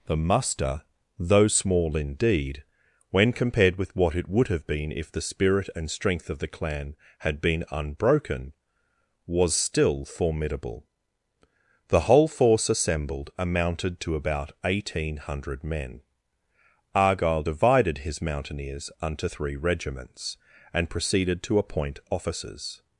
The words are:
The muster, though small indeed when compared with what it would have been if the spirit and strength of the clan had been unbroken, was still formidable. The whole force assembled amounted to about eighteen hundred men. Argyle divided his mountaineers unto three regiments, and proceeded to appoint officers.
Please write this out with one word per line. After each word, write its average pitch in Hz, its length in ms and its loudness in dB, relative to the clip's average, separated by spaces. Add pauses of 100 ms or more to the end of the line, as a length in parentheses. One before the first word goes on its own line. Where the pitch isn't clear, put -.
The 82 120 -2
muster, 80 640 0 (360)
though 101 280 6
small 87 480 2
indeed 71 680 0 (480)
when 107 220 6
compared 110 420 4
with 92 180 -4
what 85 220 2
it 87 140 -4
would 113 180 2
have 82 180 -2
been 78 240 -4
if - 220 -6
the 82 100 -4
spirit 95 540 0
and 80 160 -6
strength - 380 -2
of 76 100 -6
the 82 80 -4
clan 73 480 -6 (240)
had 76 220 -2
been 82 280 0
unbroken, 73 840 -2 (760)
was 87 260 2
still 76 520 0
formidable. 76 800 -4 (1040)
The 87 120 6
whole 151 280 6
force 113 400 4
assembled 73 680 -2
amounted 87 640 0
to 82 160 -2
about 73 380 -4 (100)
eighteen 87 540 -2
hundred 71 440 -8
men. 76 420 -6 (920)
Argyle 92 480 4
divided 80 580 2
his 76 220 -8
mountaineers 71 680 -8 (100)
unto 80 260 -6
three 73 300 -4
regiments, 69 840 -6 (380)
and 85 160 0
proceeded 90 540 0
to 104 160 2
appoint 73 400 -6 (100)
officers. - 720 -8 (180)